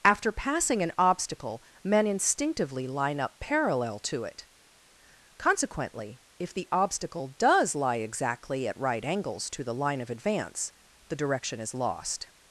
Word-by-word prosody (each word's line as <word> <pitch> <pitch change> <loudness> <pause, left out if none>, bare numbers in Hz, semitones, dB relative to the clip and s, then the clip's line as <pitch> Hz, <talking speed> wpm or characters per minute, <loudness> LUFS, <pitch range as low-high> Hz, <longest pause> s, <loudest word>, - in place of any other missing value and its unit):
After 205 +2 +7
passing 280 - +2
an 165 -1 0
obstacle 180 -10 +2 0.2
men 210 +2 +5
instinctively 195 - +1
line 140 +2 -1
up 130 - -3
parallel 125 - +1
to - - -3
it; - - -10 0.9
consequently, 110 +2 0 0.2
if 175 0 -6
the 185 -2 -5
obstacle 170 -7 0
does - - +6
lie 130 -5 +1
exactly 120 +4 -3
at - - -4
right 125 -3 -1
angles 185 +6 -2
to 145 - -6
the 115 -3 -5
line 145 0 0
of 120 - -9
advance, 120 - -2 0.4
the 165 - -3
direction 140 -5 -2
is 110 +2 -6
lost. 125 -1 -3
145 Hz, 145 wpm, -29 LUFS, 125-190 Hz, 0.9 s, After